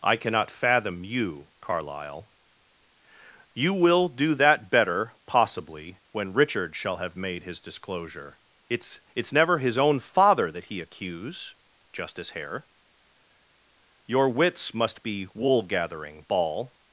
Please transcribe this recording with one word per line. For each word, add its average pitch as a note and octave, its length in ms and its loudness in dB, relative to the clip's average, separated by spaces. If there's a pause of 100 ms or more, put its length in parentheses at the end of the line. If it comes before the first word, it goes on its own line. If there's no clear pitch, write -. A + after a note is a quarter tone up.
"I G#2+ 120 4
cannot A2+ 340 0
fathom G#2+ 540 0
you, F#2+ 460 -6 (120)
Carlyle." D2 680 -8 (1200)
"You D3+ 200 0
will F3+ 340 6
do D3 280 0
that C3+ 340 4
better, G#2+ 440 2 (120)
possibly, E2+ 720 0 (140)
when G2 220 -4
Richard G2 420 0
shall F#2 220 -4
have F2+ 180 -8
made F#2 280 -6
his F2 180 -12
disclosure." E2 760 -12 (300)
"It's - 320 -6 (140)
it's - 180 -6
never E3 260 4
his B2+ 180 -2
own C#3+ 240 2
father F#3 520 4
that E2+ 120 -12
he G2 160 -8
accuse? F#2 760 -12 (340)
Justice - 400 -10
Hare?" D#2 360 -10 (1400)
"Your C3+ 220 4
wits D#3+ 440 0
must A2+ 300 -2
be G2+ 300 -6
wool B2 300 2
gathering, D#2+ 640 -4
Ball." F2+ 460 -2 (200)